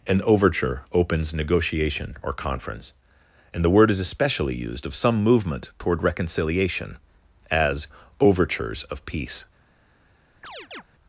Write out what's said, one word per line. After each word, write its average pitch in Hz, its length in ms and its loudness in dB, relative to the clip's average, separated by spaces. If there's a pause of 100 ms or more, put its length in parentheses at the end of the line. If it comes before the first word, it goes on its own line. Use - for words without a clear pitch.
An 95 160 2
overture 92 680 2
opens 80 420 0
negotiation 78 880 -2
or 65 100 -6
conference, - 600 -8 (600)
and 85 100 -2
the 85 60 4
word 107 220 8
is 95 80 2
especially 87 560 -2
used 60 320 -8
of 71 80 -8
some 117 280 2
movement 101 540 2
toward 87 240 -2
reconciliation; 85 960 -2 (540)
as, 73 360 0 (320)
overtures 87 680 2
of - 200 -12
peace. - 400 -6 (1600)